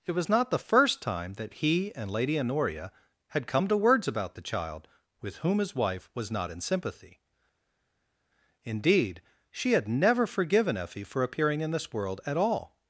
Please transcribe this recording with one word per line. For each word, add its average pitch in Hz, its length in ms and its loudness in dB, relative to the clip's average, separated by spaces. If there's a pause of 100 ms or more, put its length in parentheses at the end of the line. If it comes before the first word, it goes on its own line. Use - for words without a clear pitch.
It 180 80 -2
was 170 160 0
not 233 200 4
the 151 100 0
first - 440 4
time 90 320 -4
that 110 220 -10
he 170 400 0
and 104 160 -6
Lady 131 280 0
Honoria 120 540 -2 (360)
had 143 180 -4
come 139 200 2
to 208 100 2
words 226 300 4
about 107 280 -4
the 92 60 -10
child, 82 460 -4 (340)
with 101 160 -8
whom 196 220 0
his 202 160 -4
wife 95 400 -2
was 107 160 -6
not 90 200 -2
in 85 100 -10
sympathy. - 580 -6 (1400)
Indeed 107 580 2 (300)
she - 220 -2
had 120 160 2
never 202 380 4
forgiven 185 500 0
Effie 92 260 -6
for 131 200 -2
appearing 151 380 0
in 156 120 -2
this 160 200 -4
world 98 320 -4
at 143 120 -2
all. 185 400 -2 (120)